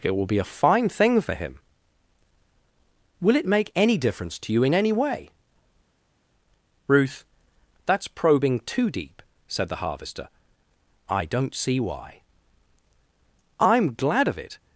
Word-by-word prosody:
It 95 - 0
will 100 0 -1
be 105 +2 0
a 95 - -6
fine 215 +9 +4
thing 225 +3 +4
for - - -5
him." - - -10 1.6
"Will 205 +7 +4
it 295 - +1
make 210 +2 +1
any 210 +5 +4
difference 90 - -4
to 110 - -6
you 115 +2 +3
in 135 +4 +3
any 205 +4 +3
way?" 255 +7 -2 1.6
"Ruth, 140 -1 +3 0.6
that's - - +1
probing 140 -7 +2
too 240 - -1
deep," 70 - -10 0.3
said - - -4
the - - -7
Harvester. - - -8 0.8
"I - - -1
don't 130 +2 -3
see 130 0 -1
why!" 115 - -7 1.4
"I'm 220 - +4
glad 145 - +1
of - - -2
it!" 465 0 -13
150 Hz, 140 wpm, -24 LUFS, -, 1.6 s, fine